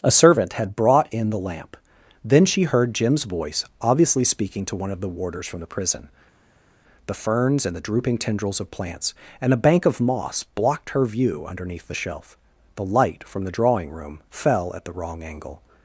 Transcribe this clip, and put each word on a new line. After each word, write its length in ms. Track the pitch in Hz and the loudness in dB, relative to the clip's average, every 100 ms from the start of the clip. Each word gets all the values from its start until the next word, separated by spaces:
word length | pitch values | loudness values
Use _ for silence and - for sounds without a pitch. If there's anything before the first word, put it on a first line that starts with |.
A 80 | 131 | 4
servant 420 | - 165 147 92 | 8 8 6 0
had 220 | - 104 | -4 -6
brought 380 | 101 113 139 - | 2 4 4 2
in 160 | 113 107 | -2 -2
the 100 | 110 | -2
lamp. 380 | 92 80 - - _ _ _ _ | -6 -8 -14 -20 _ _ _ _
Then 180 | 110 139 | 4 6
she 180 | 185 - | 6 2
heard 320 | 170 123 123 | 2 2 2
Jim's 300 | 107 113 147 | 0 0 0
voice, 400 | 107 90 78 - - _ | -2 -6 -4 -8 -10 _
obviously 420 | 117 135 165 131 | 2 4 4 4
speaking 420 | 123 - 101 101 | 0 0 -4 -6
to 100 | 95 | -8
one 140 | 95 98 | -6 -6
of 100 | 92 | -6
the 100 | 95 | -8
warders 360 | 87 90 82 | -6 -6 -6
from 140 | - 87 | -10 -12
the 80 | 82 | -8
prison. 420 | - 92 64 - _ _ _ _ _ _ _ _ _ | -4 -4 -4 -8 _ _ _ _ _ _ _ _ _
The 80 | - | -10
ferns 500 | 98 - 117 127 143 | -4 0 2 2 0
and 100 | 98 | -2
the 60 | 87 | -6
drooping 360 | - 110 123 120 | -2 -2 0 -2
tendrils 420 | - 104 101 98 | -2 -2 -2 -2
of 120 | 95 | -4
plants 420 | - 90 85 - - - - | -8 -8 -6 -8 -10 -20 -4
and 140 | 127 | 0
a 40 | 127 | 4
bank 280 | 143 175 | 6 6
of 160 | 175 - | 2 2
moss 440 | 123 127 78 - | 0 0 -4 -6
blocked 460 | - - 117 147 - | -6 0 0 0 -4
her 140 | 139 | 0
view 400 | 123 110 123 76 76 | 0 2 0 -2 -10
underneath 420 | 92 90 85 - | -10 -8 -10 -10
the 60 | |
shelf; 440 | 76 92 76 - _ _ _ _ - | -8 -8 -10 -14 _ _ _ _ -10
the 100 | 98 | 0
light 400 | 113 110 - - | 2 2 -2 -12
from 180 | 98 | -8
the 80 | 92 | -6
drawing 400 | 92 120 113 78 | 0 2 2 -4
room 300 | 78 76 76 _ | -12 -14 -16 _
fell 440 | - 151 110 87 90 | -2 0 0 -2 -10
at 100 | - | -12
the 80 | |
wrong 300 | 85 82 82 | -10 -10 -10
angle. 380 | 80 78 73 76 _ _ | -12 -14 -16 -18 _ _